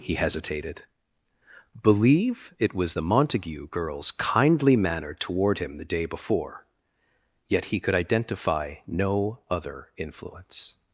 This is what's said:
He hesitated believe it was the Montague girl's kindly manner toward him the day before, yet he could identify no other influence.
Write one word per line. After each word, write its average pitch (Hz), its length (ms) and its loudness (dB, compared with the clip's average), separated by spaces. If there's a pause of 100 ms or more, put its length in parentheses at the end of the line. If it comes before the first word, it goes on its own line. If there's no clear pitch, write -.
He 80 140 -4
hesitated 78 680 -4 (1000)
believe 135 760 4
it 110 140 0
was 90 220 -2
the 82 100 -2
Montague 85 680 0
girl's 78 420 -4
kindly 139 640 4
manner 82 380 0
toward 95 440 0
him 71 220 -8
the 78 80 -12
day 82 200 -4
before, - 640 -4 (800)
yet 92 160 0
he 104 140 -2
could 95 160 0
identify 87 800 -2 (120)
no 101 520 -2 (100)
other 73 480 -6
influence. - 800 -10 (180)